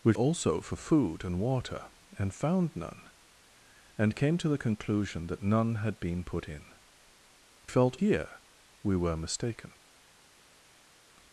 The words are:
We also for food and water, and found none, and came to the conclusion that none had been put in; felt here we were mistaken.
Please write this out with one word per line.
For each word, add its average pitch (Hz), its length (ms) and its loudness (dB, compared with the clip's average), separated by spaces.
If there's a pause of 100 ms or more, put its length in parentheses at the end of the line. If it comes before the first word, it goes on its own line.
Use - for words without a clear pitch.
We 113 100 8
also 110 460 2
for - 160 -6
food 110 480 2
and 90 160 -2
water, 123 500 -2 (280)
and 98 160 -2
found 170 420 0
none, - 340 -12 (840)
and 107 200 2
came 151 220 2
to 165 100 -2
the 143 100 2
conclusion 104 720 -2
that 90 140 -6
none 110 340 2
had 104 240 -4
been 87 240 -2
put - 240 -6
in; 78 180 -12 (1000)
felt 127 360 2
here 190 400 0 (420)
we 98 140 2
were 87 180 2
mistaken. 82 560 -6 (1600)